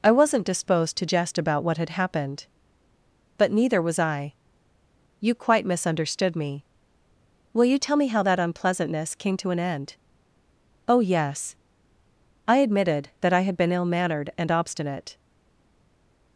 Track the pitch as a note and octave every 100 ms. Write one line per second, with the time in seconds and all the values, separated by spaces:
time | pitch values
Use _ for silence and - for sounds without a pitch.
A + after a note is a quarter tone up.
0 | G#3 A#3+ D4+ B3+ F#3+ F3+ - F3 E3 -
1 | E3+ F3 E3+ - D#3 D3 E3+ D#3+ E3 F#3
2 | F3+ D#3+ C#3 C#3+ - _ _ _ _ _
3 | _ _ _ - G#3 G#3 B3+ G#3 E3 E3
4 | D#3+ D3 C#3+ _ _ _ _ _ _ _
5 | _ _ G#3+ A#3 - A3+ F#3 F3 E3+ D#3+
6 | D#3 - F#3 E3 D3 C#3 _ _ _ _
7 | _ _ _ _ _ A3+ A#3+ C4+ - D4
8 | C#4 A3 G3 F#3 E3+ E3 F#3+ F#3 D#3 D#3+
9 | D#3+ - G3+ F#3+ F#3 F3 F3+ D3+ C#3 -
10 | _ _ _ _ _ _ _ _ - B3
11 | G3 F3 C#3+ C#3+ - - _ _ _ _
12 | _ _ _ _ - B3+ C4+ G3+ F3+ D3
13 | C#3+ _ F3+ F3+ F#3+ F3+ E3+ F3+ F3 F3
14 | F3 D#3 D3 - E3 E3 E3 - D3 C#3
15 | - - _ _ _ _ _ _ _ _
16 | _ _ _